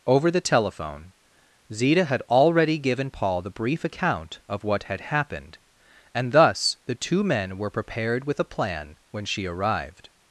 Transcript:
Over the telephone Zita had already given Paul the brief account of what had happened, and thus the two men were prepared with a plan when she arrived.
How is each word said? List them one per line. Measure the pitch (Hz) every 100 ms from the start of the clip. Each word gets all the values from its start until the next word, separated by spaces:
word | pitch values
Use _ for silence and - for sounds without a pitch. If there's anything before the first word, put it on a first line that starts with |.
| -
Over | 139 170
the | 175
telephone | - 131 101 - 78 73 87 _ _ _ _ _ _
Zita | 110 127 170
had | 160 127 -
already | 123 156 165 160 160
given | 139 123 135
Paul | - 98 90
the | 95
brief | - 113 165
account | 165 - 180 92 78 - -
of | 101
what | 104 101
had | - 95
happened, | - 151 143 78 69 - _ _ _ - _
and | 117 127
thus | 143 147 98 - -
the | -
two | 123 - 180
men | 208 123 95 95
were | 104
prepared | - - - 113 120
with | 139 -
a |
plan | 170 - 113 80 76 80 _
when | 107
she | 101 -
arrived. | 92 87 101 95 73 87 - _ _